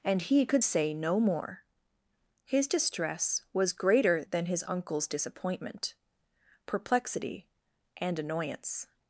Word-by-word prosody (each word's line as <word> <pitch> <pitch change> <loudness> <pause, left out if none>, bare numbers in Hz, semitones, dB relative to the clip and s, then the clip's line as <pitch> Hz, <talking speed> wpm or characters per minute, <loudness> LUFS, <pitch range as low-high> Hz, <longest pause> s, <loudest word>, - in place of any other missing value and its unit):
and 195 -2 +1
he 275 +8 +5
could 270 -1 +4
say 155 -7 +3
no 160 +6 0
more. 190 -9 0 0.8
His 270 +1 +2
distress 330 +1 +1
was 190 -1 +2
greater 185 - +4
than 175 -1 -1
his 175 -1 -1
uncle's 175 -5 -2
disappointment, 180 +5 -4 0.7
perplexity, 250 0 -2 0.5
and 175 -3 -3
annoyance. 155 0 -4
180 Hz, 110 wpm, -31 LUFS, 160-230 Hz, 0.8 s, he